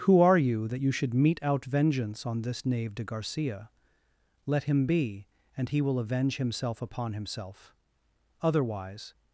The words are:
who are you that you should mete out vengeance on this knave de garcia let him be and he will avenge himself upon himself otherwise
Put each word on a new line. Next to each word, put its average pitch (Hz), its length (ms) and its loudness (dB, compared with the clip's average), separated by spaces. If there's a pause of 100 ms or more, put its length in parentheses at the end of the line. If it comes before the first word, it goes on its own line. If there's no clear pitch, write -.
who 190 180 6
are 180 180 8
you 117 300 0
that 123 140 -4
you 135 140 0
should 123 200 -2
mete 147 300 4
out 143 220 0
vengeance 131 600 0
on 117 180 -4
this 123 220 -6
knave 117 300 -2
de 117 80 -6
garcia 110 680 -6 (760)
let 139 180 0
him 139 240 2
be 123 400 -2 (300)
and 127 140 -4
he 147 140 0
will 135 180 0
avenge 127 360 0
himself 120 460 -4
upon 117 320 -6
himself 101 600 -10 (680)
otherwise 107 720 -2 (180)